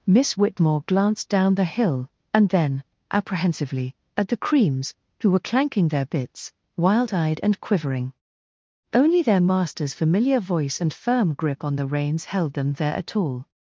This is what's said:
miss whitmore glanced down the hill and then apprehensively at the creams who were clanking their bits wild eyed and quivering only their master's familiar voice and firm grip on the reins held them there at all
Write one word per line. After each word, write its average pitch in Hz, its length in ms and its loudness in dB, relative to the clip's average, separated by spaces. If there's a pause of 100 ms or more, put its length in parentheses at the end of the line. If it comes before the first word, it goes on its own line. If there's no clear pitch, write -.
miss 226 280 4
whitmore 165 520 2
glanced 202 420 0
down 196 260 4
the 190 100 0
hill 165 440 -2 (240)
and 214 160 4
then 143 340 0 (280)
apprehensively 160 840 -2 (240)
at 202 120 -2
the 240 80 -2
creams 151 580 0 (260)
who 214 80 2
were 180 180 0
clanking 233 420 0
their 139 160 -2
bits - 480 -8 (220)
wild 214 380 0
eyed 160 300 0
and 208 180 0
quivering 131 520 -2 (800)
only 320 280 4
their 202 200 2
master's 180 520 0
familiar 220 460 2
voice 170 420 -4
and 160 120 -2
firm 233 400 0
grip 143 300 -4
on 143 120 -2
the 139 100 -2
reins 147 400 -2
held 170 300 -2
them 143 180 -2
there 151 220 -2
at - 200 -8
all 135 300 -2 (200)